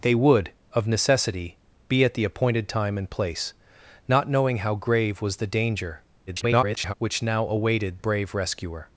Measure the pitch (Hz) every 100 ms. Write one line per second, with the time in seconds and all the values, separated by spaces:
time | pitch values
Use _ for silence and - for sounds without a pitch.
0 | 123 120 143 120 85 _ _ 120 110 113
1 | - 135 - 92 85 - _ _ _ 131
2 | 127 - 101 - 127 113 107 113 104 101
3 | 95 - 92 80 - - _ - - -
4 | - 131 - 139 131 120 107 104 120 117
5 | 110 98 104 95 104 110 113 101 90 80
6 | _ _ - 90 120 120 104 110 90 101
7 | 113 - 113 110 104 107 110 113 98 90
8 | 110 104 101 104 90 - 90 80 -